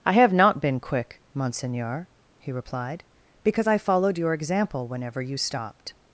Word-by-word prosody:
"I 185 - +4
have 245 -3 +8
not 195 +3 +7
been 140 -5 +1
quick, 125 -2 -5
monseigneur," 130 +2 -4 0.3
he 145 - -9
replied, 125 +5 -7 0.4
"because 220 +1 +2
I 215 -1 +5
followed 195 -1 +2
your 165 -1 0
example 160 -4 -2
whenever 125 0 -6
you 135 +2 -6
stopped." - - -5
150 Hz, 155 wpm, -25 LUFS, 125-190 Hz, 0.4 s, have